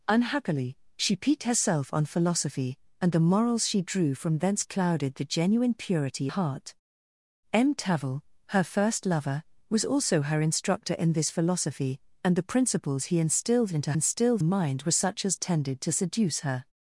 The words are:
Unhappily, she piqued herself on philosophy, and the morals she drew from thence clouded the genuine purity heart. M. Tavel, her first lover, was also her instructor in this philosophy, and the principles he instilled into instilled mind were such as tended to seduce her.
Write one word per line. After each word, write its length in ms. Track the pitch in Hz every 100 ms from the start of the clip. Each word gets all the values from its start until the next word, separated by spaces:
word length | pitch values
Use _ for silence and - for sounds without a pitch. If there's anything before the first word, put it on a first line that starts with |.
| -
Unhappily, 680 | 226 240 285 233 143 127 - - -
she 180 | -
piqued 280 | 196 262 302
herself 500 | 233 240 - 156 135
on 120 | 156
philosophy, 720 | 151 175 170 170 147 143 127 135 - _
and 100 | 180
the 80 | 165
morals 480 | 165 196 240 233 -
she 140 | 202
drew 340 | 170 190 156
from 220 | 131 170 156
thence 260 | 180 202
clouded 520 | - - 180 165 139
the 100 | -
genuine 480 | 143 - 175 233 247
purity 580 | 226 - 170 139 - 135
heart. 480 | 202 160 135 - - _ _ _ _ _ _ _
M. 200 | 208 269
Tavel, 500 | 285 190 160 135 135 - - -
her 160 | 196
first 420 | 175 202 208 - 196
lover, 380 | 160 139 139 - - _
was 160 | 214 -
also 360 | 277 - 165
her 200 | 143 156
instructor 520 | 156 - - 185 -
in 200 | - 165
this 160 | 160 156
philosophy, 720 | - 170 180 156 - 135 135 - -
and 120 | 180 180
the 80 |
principles 600 | - 254 254 180 - 135 -
he 140 | 170
instilled 520 | 160 - - 240 214
into 220 | 156 143
instilled 520 | 151 - - 240 226
mind 400 | 160 196 156 135
were 80 | 151
such 320 | - 185 196
as 140 | 196 165
tended 420 | - 165 139 135
to 100 | -
seduce 480 | - 180 - 196 -
her. 260 | 143 127 - _ _